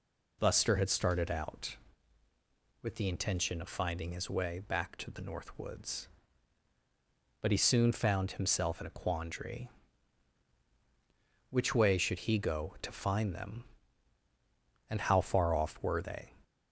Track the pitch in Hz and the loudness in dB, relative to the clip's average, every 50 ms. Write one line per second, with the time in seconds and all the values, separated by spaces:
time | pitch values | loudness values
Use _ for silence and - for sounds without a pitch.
0 | _ _ _ _ _ _ _ _ 110 98 - - - - 104 95 98 92 - - | _ _ _ _ _ _ _ _ 4 4 4 4 4 4 4 4 2 0 0 2
1 | - 90 90 85 85 80 85 78 76 - - - - - - - - - _ _ | 2 2 2 2 0 0 -2 -4 -4 -6 -10 -10 -10 -12 -12 -12 -20 -20 _ _
2 | _ _ _ _ _ _ _ _ _ _ _ _ _ _ _ _ - 117 104 - | _ _ _ _ _ _ _ _ _ _ _ _ _ _ _ _ -8 -8 -4 -2
3 | 104 95 90 - - - 95 90 - - 90 82 82 - - - 92 87 85 87 | -2 -2 0 -2 -2 -2 0 0 0 -2 -2 -4 -6 -6 -2 0 0 0 0 -2
4 | 95 85 87 90 - - 98 92 92 87 85 92 101 - 87 87 85 - - - | -4 -4 -4 -6 -6 -2 -2 0 0 -2 -4 -6 -4 -2 -2 -2 -2 -4 -8 -12
5 | - - - - 95 98 82 85 - - - - 101 95 95 95 - - - - | -10 -10 -8 -8 -8 -6 -8 -8 -10 -10 -12 -10 -10 -10 -10 -10 -10 -10 -10 -10
6 | - - - - _ _ _ _ _ _ _ _ _ _ _ _ _ _ _ _ | -10 -14 -20 -20 _ _ _ _ _ _ _ _ _ _ _ _ _ _ _ _
7 | _ _ _ _ _ _ _ _ - 107 101 98 - - 127 120 117 120 113 - | _ _ _ _ _ _ _ _ 0 2 2 4 4 4 6 6 6 4 4 2
8 | - 110 101 95 95 98 - - 98 90 - - 90 85 82 - 82 82 - - | 2 2 2 2 0 -2 -2 -2 0 0 0 2 0 -2 -2 -4 -8 -10 -10 -6
9 | - 90 87 82 82 82 80 - - - - 117 123 - - - _ _ _ _ | -2 -2 -2 -2 -4 -6 -8 -8 -8 -8 -8 -8 -10 -12 -16 -20 _ _ _ _
10 | _ _ _ _ _ _ _ _ _ _ _ _ _ _ _ _ _ _ _ _ | _ _ _ _ _ _ _ _ _ _ _ _ _ _ _ _ _ _ _ _
11 | _ _ _ _ _ _ _ _ _ _ 131 127 120 - - 120 110 101 95 90 | _ _ _ _ _ _ _ _ _ _ 0 0 0 2 4 6 6 6 6 4
12 | - - - - - - 110 104 - 90 78 76 78 - - - - - - - | 2 0 -2 -2 0 2 2 2 2 0 -2 -2 -4 -6 -8 -10 -12 -10 -10 -2
13 | - 98 95 107 110 101 85 - - - 113 120 - - - _ _ _ _ _ | 0 0 2 2 0 0 -2 -6 -8 -8 -10 -12 -14 -16 -20 _ _ _ _ _
14 | _ _ _ _ _ _ _ _ _ _ _ _ _ _ _ _ _ _ 110 104 | _ _ _ _ _ _ _ _ _ _ _ _ _ _ _ _ _ _ -4 -2
15 | - - 98 92 - - - 98 87 85 82 76 78 - - - - 90 85 85 | 2 4 4 4 4 4 2 2 4 4 4 2 0 -2 -4 -4 -2 -2 -2 -2
16 | 87 - - - - - - - _ _ _ _ _ _ | -2 -4 -8 -10 -12 -14 -20 -20 _ _ _ _ _ _